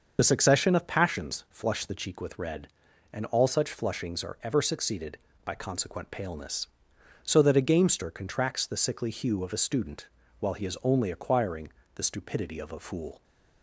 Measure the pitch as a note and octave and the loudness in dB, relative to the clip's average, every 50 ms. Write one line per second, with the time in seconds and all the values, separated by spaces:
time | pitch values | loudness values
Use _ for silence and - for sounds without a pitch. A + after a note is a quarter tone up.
0 | _ _ _ - A#2 - C#3 - - D3 C#3 - - G3 F3+ E3+ - - - D#3+ | _ _ _ 4 4 4 4 6 8 6 6 6 6 4 4 2 2 2 4 4
1 | E3+ E3+ - G2+ D#2+ C2+ - - - _ _ - - A2+ G#2+ - - - F#2+ - | 4 4 2 -6 -6 -6 -8 -10 -12 _ _ -4 -2 -2 -2 -2 -4 -6 -6 -6
2 | - G2+ F2 - - E2 - - F2 D#2+ D#2 D2+ D2 - _ _ _ _ _ _ | -6 -8 -8 -8 -10 -10 -6 -6 -6 -6 -6 -8 -12 -16 _ _ _ _ _ _
3 | _ _ - G#2+ G#2+ - - A#2 B2+ C3+ - D#3 D3 - - - A2+ G2+ F#2 - | _ _ -8 -8 -6 0 4 4 4 4 4 0 0 0 -4 -4 -4 -4 -4 -4
4 | - E2+ F2 F2 - F2+ - _ - A#2 A2 - - - A#2+ - - - A2+ E2+ | -6 -6 -6 -6 -8 -8 -10 _ -6 0 0 2 2 0 -2 -2 -2 -4 -4 -4
5 | D#2 D2+ - - _ _ _ _ _ - E2+ - - G2 F#2 E2+ - - - F#2 | -6 -8 -10 -14 _ _ _ _ _ -10 -8 -8 -8 -8 -6 -6 -6 -6 -8 -10
6 | E2+ _ - - G2 F#2 F2 D2 C#2+ - - - - _ _ _ _ _ _ _ | -10 _ -10 -8 -8 -8 -8 -8 -8 -8 -8 -8 -8 _ _ _ _ _ _ _
7 | - - - - _ - - D#3 C#3+ C#3+ C3 C#3 C3 C#3+ D#3+ E3+ F#3+ F3 - - | -20 -20 -20 -14 _ 4 4 6 8 8 6 6 6 6 4 6 6 4 4 0
8 | - E2 - - G2+ F#2 - - B2+ C3 - - - - A2 - - - A#2 - | -2 -8 -6 -8 -8 -4 -2 -2 -2 -2 -2 -4 -6 -4 -2 -2 -2 -2 -2 -2
9 | B2 A2+ G#2 - - B2+ G#2+ F#2 F#2 F2+ - - - - - B2+ F#2 D2 D2 - | -4 -4 -4 -2 0 0 0 0 0 -2 0 0 0 2 0 -2 -2 -4 -10 -14
10 | - - _ _ _ _ _ _ - G2 F2+ - G2 F#2 F2+ - - C3 C3+ C3+ | -16 -20 _ _ _ _ _ _ -4 -4 -2 -2 -4 -6 -6 -2 0 2 2 4
11 | A#2 F#2 E2 - - - C3 B2+ A2+ F#2+ E2 D#2+ D#2 - _ _ _ _ _ - | 2 0 -2 -6 -2 0 2 2 2 0 -4 -6 -10 -12 _ _ _ _ _ -4
12 | F#2+ - - G2+ - - - - F#2+ - D#2+ D2+ D2 D2 D2+ D#2 - - - F2 | -4 -2 -4 -6 -8 -6 -6 -6 -4 -4 -6 -8 -8 -8 -10 -12 -10 -8 -8 -6
13 | D#2 C#2+ - - _ _ _ _ _ _ _ _ | -6 -8 -10 -14 _ _ _ _ _ _ _ _